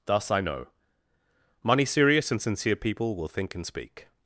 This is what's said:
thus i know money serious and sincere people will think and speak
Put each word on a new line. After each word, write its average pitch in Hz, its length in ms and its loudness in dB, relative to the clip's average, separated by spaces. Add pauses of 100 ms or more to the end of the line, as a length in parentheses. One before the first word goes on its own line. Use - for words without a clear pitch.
thus 104 260 0
i 98 100 2
know 71 240 -6 (960)
money 131 220 4
serious 143 460 4
and 117 100 0
sincere 107 340 0
people 110 400 -4
will 80 140 -6
think 95 240 -6
and 87 120 -8
speak - 420 -12 (180)